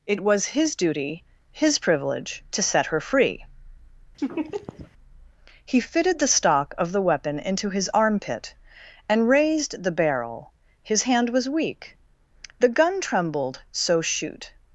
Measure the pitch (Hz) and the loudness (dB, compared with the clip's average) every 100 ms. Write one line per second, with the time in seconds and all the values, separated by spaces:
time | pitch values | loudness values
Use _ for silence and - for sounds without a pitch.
0 | - 202 202 208 - 277 311 - 175 147 | -2 -2 2 2 0 0 0 0 0 0
1 | 139 160 _ _ _ - 311 294 - 151 | -6 -10 _ _ _ 0 0 2 2 2
2 | 139 131 - - - - - 156 - 156 | 0 -4 -8 -14 -8 -4 0 0 0 -2
3 | - 269 165 - - - - - - - | 0 2 2 0 -16 -20 -20 -20 -20 -20
4 | - - 269 - 311 403 - - - - | -20 -8 -6 -4 -6 -8 -10 -16 -20 -20
5 | - - - _ - - - 254 - 330 | -20 -20 -20 _ -20 -20 0 0 2 0
6 | 349 339 277 - 180 143 143 - 170 202 | 2 2 2 4 4 2 0 -4 -2 0
7 | 185 147 151 147 - 190 208 196 180 214 | 2 2 0 -4 -2 -4 -2 -4 0 2
8 | 220 208 - 120 - - - - - - | 2 0 -2 -8 -8 -20 -20 -20 -20 -18
9 | - 220 226 269 311 311 285 - 185 165 | 0 2 4 4 4 0 -4 -4 -4 0
10 | 156 131 117 117 143 _ _ _ - 214 | 0 0 -4 -10 -16 _ _ _ -2 -2
11 | 247 240 240 254 254 311 214 - - _ | 2 2 2 0 -2 -4 -4 -8 -18 _
12 | _ _ _ _ - _ 247 240 330 392 | _ _ _ _ -20 _ 2 4 2 2
13 | - 202 170 147 131 131 _ - - 170 | -2 0 0 -2 -4 -6 _ -6 0 0
14 | 156 - 156 - - _ _ | 0 -4 -6 -10 -20 _ _